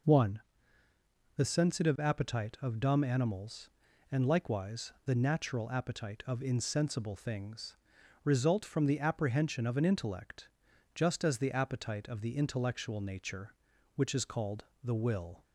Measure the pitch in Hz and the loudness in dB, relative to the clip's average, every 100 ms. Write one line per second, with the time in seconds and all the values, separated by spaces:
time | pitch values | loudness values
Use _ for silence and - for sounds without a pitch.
0 | - 147 107 107 _ _ _ _ _ _ | 8 8 6 0 _ _ _ _ _ _
1 | _ _ _ - 139 - 175 - 165 139 | _ _ _ -2 0 2 2 2 0 2
2 | 151 - 135 120 107 - 131 113 135 143 | 0 0 -2 -2 -4 -4 -4 0 4 4
3 | 139 127 120 95 104 - - _ _ _ | 4 2 2 -2 -8 -14 -18 _ _ _
4 | _ 135 127 170 - 101 95 117 - - | _ 0 4 2 2 -4 -4 -10 -12 -8
5 | - 120 135 160 - 123 117 127 - - | 0 2 2 0 -2 -4 -2 -4 -4 -8
6 | 104 107 - 120 131 123 - 147 151 - | -10 -8 -6 -4 0 0 0 0 0 -2
7 | 107 98 - 107 101 110 - - _ - | -6 -6 -6 -6 -8 -12 -14 -16 _ -20
8 | - _ 143 135 143 202 - 160 143 147 | -20 _ 2 4 4 2 0 0 2 2
9 | 143 - 143 127 156 - 117 127 165 196 | 0 0 0 2 0 0 -2 2 2 2
10 | 110 92 - - - _ _ _ _ - | -2 -6 -10 -18 -20 _ _ _ _ 0
11 | 165 - 165 117 135 127 131 127 - 104 | 0 2 0 0 -2 0 -2 -4 -6 -6
12 | 113 113 113 139 147 127 123 - - 107 | -6 -6 -4 0 0 0 -2 -2 -6 -4
13 | 98 95 - 95 98 _ _ _ _ - | -4 -6 -8 -10 -12 _ _ _ _ -2
14 | 139 135 - 120 104 104 - _ 120 113 | 0 0 -2 -4 -4 -6 -12 _ -4 0
15 | 120 104 85 87 _ | 0 0 -4 -14 _